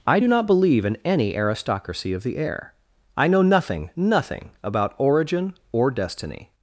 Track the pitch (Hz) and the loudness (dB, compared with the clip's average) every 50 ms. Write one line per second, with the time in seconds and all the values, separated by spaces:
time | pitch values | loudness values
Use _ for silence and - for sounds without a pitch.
0 | _ - 147 202 247 240 240 233 233 208 196 185 190 180 139 110 98 104 110 - | _ 2 2 2 4 2 2 2 4 4 4 4 6 4 4 2 2 0 -4 -2
1 | _ 170 196 160 110 101 - 104 107 104 107 - - - 104 95 - - 90 - | _ 0 0 2 0 0 0 0 -2 -2 -2 -2 -4 -4 -4 -4 -4 -8 -10 -6
2 | - 95 92 92 104 123 - - 156 - - - - - _ _ _ _ _ _ | -4 -4 -4 -4 -4 -6 -6 -4 -6 -6 -6 -8 -12 -16 _ _ _ _ _ _
3 | _ _ _ - 139 165 185 190 185 185 196 185 - - 92 78 78 87 _ 170 | _ _ _ 0 2 4 4 4 6 6 4 4 2 0 -6 -6 -6 -8 _ -2
4 | 180 214 226 175 - - - - - - _ _ - 104 104 107 101 104 - - | 0 2 2 0 0 -2 -10 -12 -12 -18 _ _ -8 -4 -2 -2 -2 -2 -2 0
5 | 135 139 143 156 160 151 180 175 185 190 180 _ _ _ - 117 120 139 123 113 | 0 2 2 2 0 0 -2 -4 -4 -6 -8 _ _ _ -2 0 0 0 0 -2
6 | 95 87 - - - 78 - - - _ _ _ | -4 -4 -6 -10 -10 -10 -10 -12 -16 _ _ _